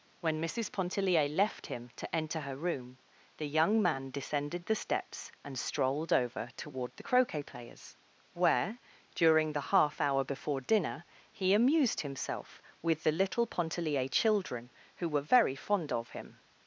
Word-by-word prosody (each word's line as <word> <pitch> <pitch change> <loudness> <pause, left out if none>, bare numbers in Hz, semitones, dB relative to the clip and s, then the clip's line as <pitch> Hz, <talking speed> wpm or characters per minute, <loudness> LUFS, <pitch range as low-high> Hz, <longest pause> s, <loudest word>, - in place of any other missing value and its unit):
When 160 -2 0
Missus 165 +7 -2
Pontellier 180 -5 +1
left 195 +9 0
him 120 0 -7
to - - -4
enter 160 0 -2
her 140 -2 -5
room, 130 -5 -4 0.4
the 150 -1 -4
young 165 +9 +3
man 135 -7 0
descended 145 +5 -3
the 220 - +3
steps - - -4
and 135 -3 -6
strolled 140 +7 -1
over 120 -1 0
toward 125 -1 -6
the - - -12
croquet 250 -12 +2
players, 120 -4 -13 0.4
where, 195 +5 +2 0.4
during 160 -2 +4
the 145 - -4
half 150 0 +4
hour 135 -1 +2
before 140 +1 -3
dinner, 175 -1 +1 0.3
he 190 -1 +1
amused 255 +5 +4
himself 140 -3 -6 0.2
with 165 -2 +1
the 155 - +3
little 195 +7 +1
Pontellier 160 -7 -1
children, 185 - +1 0.3
who 170 -2 -2
were 145 - 0
very 135 - +6
fond 175 -1 -1
of 115 0 -2
him. - - -11
155 Hz, 155 wpm, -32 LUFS, 135-185 Hz, 0.4 s, very